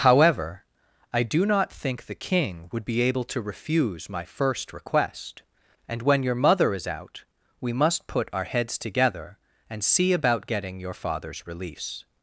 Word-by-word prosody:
However, 125 - +6 0.5
I 120 - +3
do 150 - +2
not 205 -2 +2
think 130 -4 -5
the - - -7
king 95 - -1
would 115 -1 -4
be 115 +2 0
able 130 +1 +2
to 125 +1 -4
refuse 105 - -2
my 90 -3 -5
first 135 +7 -2
request, - - -2 0.5
and 115 0 -4
when 140 +1 +4
your 125 -1 +1
mother 145 - +5
is 95 -4 -6
out - - -8 0.3
we 120 -1 -3
must 150 +7 +2
put - - -2
our 95 -1 -2
heads 120 +4 -1
together 115 -3 0 0.3
and 110 -2 -7
see 185 - +6
about 120 - +2
getting 95 -4 -4
your 90 0 -7
father's - - -6
release." 85 -1 -8
120 Hz, 165 wpm, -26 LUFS, 95-140 Hz, 0.5 s, However